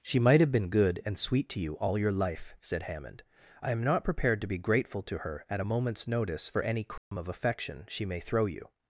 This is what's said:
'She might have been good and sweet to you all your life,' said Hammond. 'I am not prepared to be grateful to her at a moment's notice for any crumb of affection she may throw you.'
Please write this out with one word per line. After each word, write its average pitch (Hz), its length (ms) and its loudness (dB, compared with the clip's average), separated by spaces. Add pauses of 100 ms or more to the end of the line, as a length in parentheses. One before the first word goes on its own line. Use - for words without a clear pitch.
'She - 160 0
might 123 200 8
have 156 120 6
been 107 180 2
good 92 360 4
and 101 140 -2
sweet - 280 2
to - 120 -8
you 78 160 -4
all 104 220 0
your 104 140 2
life,' 95 500 -2
said - 220 -4
Hammond. 69 380 -10 (400)
'I 127 100 -2
am 113 120 -2
not 156 200 0
prepared 123 380 0
to 98 60 -4
be 98 100 -4
grateful 107 440 0
to 95 160 -6
her 78 320 -8
at 101 100 -2
a 95 40 -2
moment's 117 460 -2
notice 110 400 -2
for - 140 -2
any 113 220 -2
crumb - 340 -10
of 87 120 -8
affection - 600 -4
she - 160 -6
may 90 160 -4
throw 113 260 2
you.' 76 220 -6 (220)